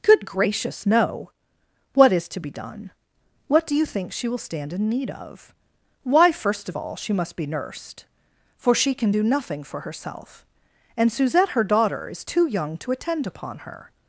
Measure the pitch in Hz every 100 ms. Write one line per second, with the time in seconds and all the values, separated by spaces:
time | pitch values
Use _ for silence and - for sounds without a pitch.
0 | - 427 202 190 185 208 - - 196 226
1 | 190 - 175 _ _ _ _ _ _ 269
2 | 269 180 - 185 151 - - - 185 _
3 | _ _ _ _ _ 302 330 294 311 202
4 | 180 - 240 240 - 156 143 180 214 247
5 | 247 - 87 - - _ _ _ _ _
6 | 254 285 349 - 202 208 - 160 90 -
7 | - 98 170 - 139 151 - - - -
8 | _ _ _ _ _ _ 240 240 277 262
9 | 214 214 214 277 - 147 - 147 - -
10 | 160 - - - _ _ _ _ _ -
11 | 233 - 262 339 392 247 196 214 214 139
12 | 78 - - 339 339 202 151 160 - 254
13 | - 330 226 - 131 - - - - _